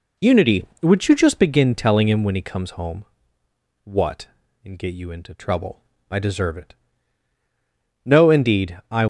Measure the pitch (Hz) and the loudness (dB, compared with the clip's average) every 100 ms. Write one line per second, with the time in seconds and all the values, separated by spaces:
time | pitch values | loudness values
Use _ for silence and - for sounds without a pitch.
0 | _ _ 226 247 127 95 - _ 165 190 | _ _ 2 4 4 0 -4 _ 2 2
1 | - 294 311 - 175 143 131 117 117 107 | 4 2 2 2 0 2 0 0 2 2
2 | 107 107 104 95 - 98 92 - 85 90 | 2 0 -2 -4 -6 -10 -8 -10 -10 -12
3 | - _ _ _ _ _ _ _ - 98 | -16 _ _ _ _ _ _ _ -6 -2
4 | 80 - - _ _ _ 98 92 92 90 | -2 -6 -20 _ _ _ -20 -10 -10 -10
5 | 87 85 - - - 90 - - _ _ | -12 -14 -16 -14 -6 -6 -6 -16 _ _
6 | _ 101 101 92 90 80 - _ _ _ | _ -6 -6 -4 -6 -6 -18 _ _ _
7 | _ _ _ _ _ _ _ _ _ _ | _ _ _ _ _ _ _ _ _ _
8 | 123 147 165 151 120 101 92 87 _ 113 | 2 4 6 4 2 0 -2 -10 _ -4